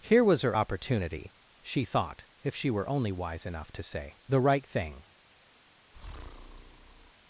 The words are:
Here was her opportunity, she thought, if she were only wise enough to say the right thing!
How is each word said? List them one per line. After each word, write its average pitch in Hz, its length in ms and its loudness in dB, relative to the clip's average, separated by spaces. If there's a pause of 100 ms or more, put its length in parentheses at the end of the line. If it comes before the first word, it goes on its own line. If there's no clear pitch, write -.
Here 240 220 8
was 185 180 6
her 113 160 2
opportunity, 98 760 0 (300)
she - 220 -2
thought, 98 420 -4 (160)
if 139 120 -4
she - 160 -2
were 104 180 0
only 127 240 0
wise 85 340 -6
enough 82 260 -8
to - 100 -8
say 73 340 -8 (120)
the 131 120 4
right 139 260 2
thing! 76 380 -6 (2250)